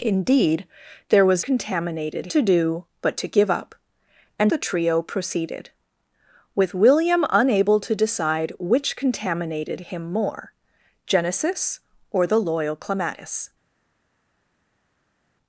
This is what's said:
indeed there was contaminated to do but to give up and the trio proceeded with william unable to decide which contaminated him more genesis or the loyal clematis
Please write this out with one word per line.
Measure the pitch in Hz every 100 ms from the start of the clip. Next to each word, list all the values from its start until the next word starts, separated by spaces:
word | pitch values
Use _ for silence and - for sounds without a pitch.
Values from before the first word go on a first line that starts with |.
indeed | 240 190 185 269 170 160 - _ - - _
there | 202
was | 190 185
contaminated | - 254 - 180 170 160 156 - 170
to | 311
do | 208 175 165 165 - _
but | 160 -
to | -
give | 220 196
up | 175 - - _ _ _ _ _ -
and | 214
the | 311
trio | - 175 165 165
proceeded | 165 196 - 175 165 - - _ _ _ _ _ _ _ _
with | - 185
william | 180 220 294 339 349 311
unable | 202 262 202 196 214
to | 208
decide | 208 214 - 160 160 160 -
which | 175 269 - -
contaminated | 269 - 220 170 165 156 156 160
him | 175 175 170
more | 190 202 - - _ _ _ _ _ -
genesis | 180 170 185 320 381 - - _ _ _
or | 185 175
the | 220
loyal | 175 165 151 156
clematis | - 196 165 - - - - _ _ _ _ _ _ _ _ _ _ _ _ _ _ _ _ _ _ _